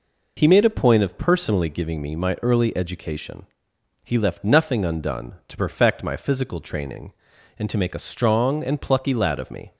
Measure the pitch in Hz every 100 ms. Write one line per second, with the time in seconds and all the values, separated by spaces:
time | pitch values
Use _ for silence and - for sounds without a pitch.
0 | _ _ _ - 151 190 220 - 127 113
1 | 98 - - 175 - 98 82 76 80 80
2 | 73 80 92 - 123 120 117 - 85 90
3 | - 76 - 85 90 _ _ _ _ _
4 | - 120 104 - 101 151 - 117 90 82
5 | 73 58 60 - _ - 92 - 117 -
6 | 87 67 - 131 131 85 - 80 69 52
7 | 80 _ _ _ _ _ 107 107 90 80
8 | - - 117 110 127 151 139 147 - 135
9 | - 123 90 67 65 50 50